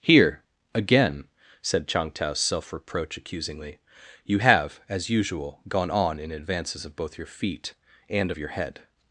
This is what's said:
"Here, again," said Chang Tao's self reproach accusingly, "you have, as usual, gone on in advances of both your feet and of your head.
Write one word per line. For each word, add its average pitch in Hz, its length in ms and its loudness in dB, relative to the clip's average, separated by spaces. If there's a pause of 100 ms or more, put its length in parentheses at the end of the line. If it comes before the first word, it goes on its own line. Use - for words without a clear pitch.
"Here, 113 380 6 (320)
again," 104 520 2 (360)
said 78 260 -2
Chang 82 220 -2
Tao's 76 300 -6
self - 340 -4
reproach - 440 -8
accusingly, 76 600 -10 (480)
"you 101 140 2
have, 95 500 4
as 95 220 -6
usual, 95 580 -2
gone 90 240 -2
on 82 300 0
in 80 100 -10
advances 80 540 -6
of 76 100 -14
both 80 220 -8
your 78 100 -10
feet - 460 -8 (360)
and 98 220 0
of 85 80 -4
your 76 120 -8
head. - 320 -6 (300)